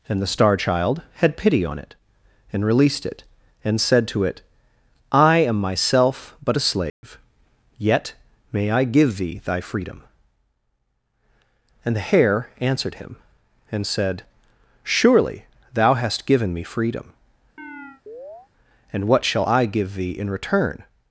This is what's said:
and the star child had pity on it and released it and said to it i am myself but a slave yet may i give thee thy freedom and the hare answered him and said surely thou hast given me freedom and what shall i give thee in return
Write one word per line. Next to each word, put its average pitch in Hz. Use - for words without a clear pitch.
and 98
the 98
star 101
child 95
had 156
pity 156
on 73
it -
and 101
released 131
it -
and 110
said 117
to 101
it -
i 156
am 120
myself 113
but 120
a -
slave -
yet 110
may 104
i 127
give 123
thee 87
thy 90
freedom -
and 117
the 101
hare 123
answered 131
him -
and 104
said 95
surely -
thou 113
hast 120
given 117
me 85
freedom -
and 101
what 123
shall 104
i 120
give 101
thee 90
in 101
return 113